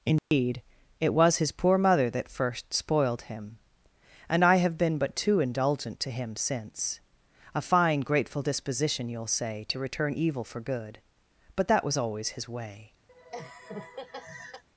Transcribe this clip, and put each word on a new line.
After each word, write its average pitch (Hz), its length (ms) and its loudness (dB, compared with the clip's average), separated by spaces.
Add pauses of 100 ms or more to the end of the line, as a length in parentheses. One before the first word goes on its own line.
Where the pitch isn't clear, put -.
Indeed, 131 560 2 (380)
it 147 140 2
was 165 240 4
his 151 140 0
poor 185 260 2
mother 180 320 4
that 123 200 -4
first - 440 -4
spoiled 135 500 0
him; 110 340 -12 (680)
and 170 160 2
I 180 120 8
have 175 220 2
been 160 200 2
but 139 180 -2
too 208 240 2
indulgent 131 600 0
to 135 120 -6
him 113 240 -6
since. - 640 -6 (540)
A 147 80 -2
fine 165 400 4
grateful 143 400 0
disposition, 135 680 -2
you'll 117 180 -8
say, 110 420 -4
to 131 100 -4
return 143 360 -2
evil 143 280 0
for 120 180 -10
good! 113 380 -6 (580)
but 190 100 2
that 214 160 4
was 143 140 -2
always 110 320 -2
his - 180 -10
way. 110 420 -12 (1900)